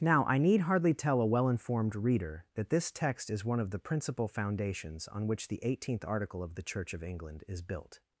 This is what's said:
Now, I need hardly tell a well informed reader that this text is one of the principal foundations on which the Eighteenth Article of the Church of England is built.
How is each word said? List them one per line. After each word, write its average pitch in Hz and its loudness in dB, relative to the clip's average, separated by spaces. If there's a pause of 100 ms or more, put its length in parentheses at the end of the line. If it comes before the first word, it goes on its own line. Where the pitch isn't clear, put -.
Now, 156 6
I 135 4
need 190 6
hardly 170 4
tell 135 2
a 113 4
well 120 4
informed 113 0
reader 98 0
that 107 -2
this 165 2
text - -4
is 107 -4
one 120 0
of 104 -2
the 98 -6
principal 131 -2
foundations 101 -4
on 104 -4
which 110 -2
the - -4
Eighteenth 127 -2
Article 98 -2
of 85 -8
the 90 -8
Church - -6
of 82 -8
England 82 -8
is 90 -6
built. - -10 (200)